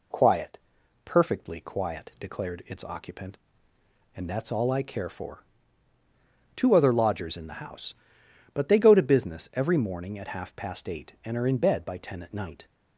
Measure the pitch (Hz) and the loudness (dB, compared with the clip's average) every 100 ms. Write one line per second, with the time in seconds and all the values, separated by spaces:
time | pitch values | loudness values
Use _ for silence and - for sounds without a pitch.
0 | _ - 123 92 - - _ _ _ _ | _ 2 4 4 -4 -16 _ _ _ _
1 | - 175 170 101 - 82 - 98 90 78 | 0 0 2 -2 -6 -12 -8 -6 -6 -6
2 | - _ 98 - 92 87 - 95 - 87 | -14 _ -12 -6 -8 -8 -12 -12 -10 -10
3 | - - 95 - _ _ _ _ _ _ | -12 -12 -12 -14 _ _ _ _ _ _
4 | _ - 87 101 - 110 120 135 135 117 | _ -10 -6 -6 -4 -2 0 -2 -4 -6
5 | 87 - - - _ _ _ _ _ _ | -6 -8 -12 -12 _ _ _ _ _ _
6 | _ _ _ _ _ - 254 190 139 117 | _ _ _ _ _ 0 4 6 6 4
7 | 110 101 85 85 80 - 151 - - - | 2 0 -6 -8 -10 -12 -14 -12 -14 -16
8 | _ _ _ _ _ - 143 214 220 202 | _ _ _ _ _ -6 2 6 10 8
9 | 135 135 92 82 - - 139 175 104 87 | 8 4 4 -8 -6 -2 2 2 0 -4
10 | 90 104 95 95 90 - 101 90 - 80 | -8 -10 -8 -8 -10 -8 -8 -8 -8 -8
11 | 69 _ 113 120 127 131 180 101 82 90 | -10 _ -6 -2 0 2 2 0 -4 -10
12 | - 90 90 104 92 71 - _ _ | -10 -12 -8 -8 -8 -10 -20 _ _